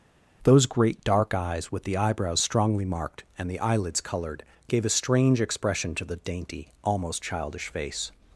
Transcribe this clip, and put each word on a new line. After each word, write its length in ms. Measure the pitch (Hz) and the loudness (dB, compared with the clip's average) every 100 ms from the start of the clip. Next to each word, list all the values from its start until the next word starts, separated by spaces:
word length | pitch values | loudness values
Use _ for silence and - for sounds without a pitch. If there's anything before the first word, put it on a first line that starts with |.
| _ _ _ _ | _ _ _ _
Those 220 | - 139 | 8 8
great 380 | 127 - 113 - | 6 2 2 2
dark 320 | - 101 107 | 0 2 2
eyes, 360 | 92 87 85 - | -2 -2 -6 -6
with 120 | 95 | -8
the 140 | - 95 | -4 0
eyebrows 420 | 107 107 92 85 | 0 0 -2 -2
strongly 460 | - 117 107 104 | 0 2 2 0
marked 380 | 95 85 76 - - - | -2 -4 -6 -10 -18 -8
and 100 | 90 | -8
the 120 | 92 | -4
eyelids 420 | 113 113 90 80 | 0 0 0 -6
coloured, 420 | - 90 82 76 - _ - | -4 -6 -4 -10 -14 _ -2
gave 180 | 120 | 0
a 140 | 107 - | 2 0
strange 400 | - 127 131 123 | 2 4 4 4
expression 540 | 107 - 107 90 90 | 0 -2 -2 -2 -4
to 100 | 78 | -6
the 100 | 80 | -6
dainty, 560 | 85 - 90 80 73 73 _ | -8 -6 -8 -8 -12 -14 _
almost 380 | 104 101 92 85 | -2 0 -2 -6
childish 460 | - 85 76 78 - | -6 -6 -6 -8 -8
face. 440 | - 71 - - _ _ | -6 -6 -6 -10 _ _